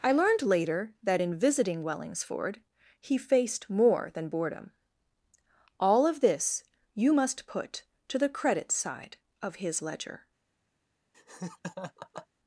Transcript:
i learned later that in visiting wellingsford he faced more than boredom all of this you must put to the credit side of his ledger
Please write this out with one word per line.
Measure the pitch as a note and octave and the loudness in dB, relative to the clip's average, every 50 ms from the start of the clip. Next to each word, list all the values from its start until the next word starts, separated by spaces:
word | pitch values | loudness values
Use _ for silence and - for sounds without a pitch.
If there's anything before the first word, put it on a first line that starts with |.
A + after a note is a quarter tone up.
| - | 4
i | B3+ | 4
learned | C4+ D4+ F4+ G#4 A4+ G#4+ | 4 4 4 4 2 2
later | C#4 G3+ F#3+ E3+ E3 D#3+ D#3 F3 G#3+ A3 - _ - | 2 2 2 2 2 0 -2 -4 -4 -8 -12 _ -2
that | G3 F#3 F3+ | 0 2 2
in | F3+ F3 E3+ | 0 -2 0
visiting | E3 G#3 C#4+ C#4+ C#4 A3+ F#3 E3 E3 | 2 2 2 4 2 0 0 -2 -4
wellingsford | D#3 D#3+ D3+ D#3 D#3 E3 F3 - - - - - - - G#3 - _ _ _ _ _ - _ _ | -4 -6 -6 -6 -8 -10 -8 -10 -8 -6 -6 -4 -4 -6 -8 -10 _ _ _ _ _ -20 _ _
he | - - C#4 | -4 -2 -2
faced | B3+ - - C4+ B3+ B3 A#3 - - - - | -2 2 2 2 2 4 0 -4 -8 -8 -4
more | F#3+ G3+ A3+ A#3+ F#3 - - E3 | 2 4 6 6 6 4 -2 -6
than | - E3 E3 | -8 -8 -8
boredom | D#3 D3+ E3 E3 D3+ - - - - _ _ _ _ _ _ _ _ _ _ _ _ _ _ _ _ _ _ _ _ _ _ | -4 -4 -4 -4 -4 -6 -8 -14 -20 _ _ _ _ _ _ _ _ _ _ _ _ _ _ _ _ _ _ _ _ _ _
all | F#3 F#3+ G#3 B3 C#4+ | 2 4 4 6 4
of | E4 D#4+ C#4+ | 2 2 4
this | C4+ G#3 D#3 C#3 - - - - - _ _ _ _ _ _ | 4 2 4 2 -2 -4 -4 -6 -8 _ _ _ _ _ _
you | G#3 A3 C#4+ | 0 2 4
must | D#4 C#4+ C4 C4 - - - | 4 4 2 0 -2 -8 -12
put | - - F#3 - - - - _ _ _ _ _ - | -8 -8 -8 -8 -8 -12 -16 _ _ _ _ _ -6
to | - | -2
the | B3+ C#4 C#4 | 0 0 0
credit | C#4 - - C#4+ G3+ D#3+ - - | -2 0 0 0 0 0 -2 -4
side | - - - F3 B2+ A2+ - - - _ _ _ _ _ | -4 -4 -4 -6 -8 -10 -14 -18 -20 _ _ _ _ _
of | - G3 - | -10 -10 -8
his | - G3 F3 D#3+ - | -6 -6 -4 -4 -4
ledger | D#3 D#3 D#3 - - - - - _ _ _ _ _ _ _ _ _ _ _ _ _ _ _ _ _ _ _ - _ - - - F#3 E3+ - _ - F3 - F#3 F#3+ E3 _ _ - _ _ - - _ _ _ _ | -6 -6 -8 -8 -10 -12 -14 -16 _ _ _ _ _ _ _ _ _ _ _ _ _ _ _ _ _ _ _ -20 _ -20 -16 -14 -12 -14 -14 _ -14 -12 -12 -10 -14 -14 _ _ -20 _ _ -16 -16 _ _ _ _